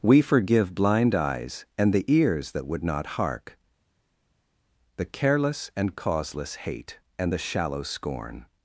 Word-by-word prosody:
We 130 +7 +9
forgive 115 -9 +3
blind 105 +5 +3
eyes 70 -8 -3
and 105 -1 +4
the 100 -2 +1
ears 140 - +3
that 65 - -5
would 85 +2 -5
not 75 -3 -4
hark, - - -4 1.4
The - - -4
careless 145 +1 0
and 100 -2 -2
causeless 80 -2 -4
hate - - -10 0.2
and 90 0 0
the 90 - -1
shallow 70 0 -3
scorn. - - -7
100 Hz, 140 wpm, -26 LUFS, 80-120 Hz, 1.4 s, We